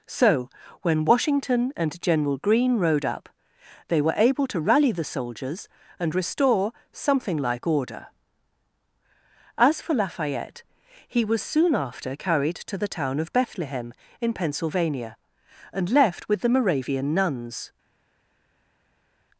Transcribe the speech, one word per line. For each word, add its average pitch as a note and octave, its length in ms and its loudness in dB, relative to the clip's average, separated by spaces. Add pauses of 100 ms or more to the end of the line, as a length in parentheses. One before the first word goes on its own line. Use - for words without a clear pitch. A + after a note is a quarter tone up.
So, D#3 420 2 (320)
when D#3 240 2
Washington B3 680 2
and E3 260 -4
General D3+ 360 2
Greene A#3+ 400 2
rode D#3 280 2
up, - 240 -6 (580)
they D#3+ 140 2
were D#3 140 2
able B3+ 320 2
to F3+ 140 -4
rally B3 300 4
the E3+ 120 -4
soldiers C3 640 -6 (320)
and D#3 160 -2
restore G3+ 580 0 (200)
something B3+ 440 0
like B2 300 -2
order. D3+ 420 -2 (1500)
As C4+ 240 4
for E4 120 -2
Lafayette, E3 680 -4 (440)
he A#3+ 180 0
was G#3+ 180 0
soon D#4+ 320 2
after C3+ 420 -4
carried D#3+ 400 0
to - 220 -8
the G3 100 -2
town C#3 320 -2
of D#3+ 120 -4
Bethlehem C3+ 600 -2 (280)
in A#3 140 0
Pennsylvania, D3+ 840 -2 (560)
and F3 180 -2
left A#3 380 2
with G#3 120 0
the A#3+ 80 0
Moravian D3 680 0
Nuns. C3+ 580 -4 (1700)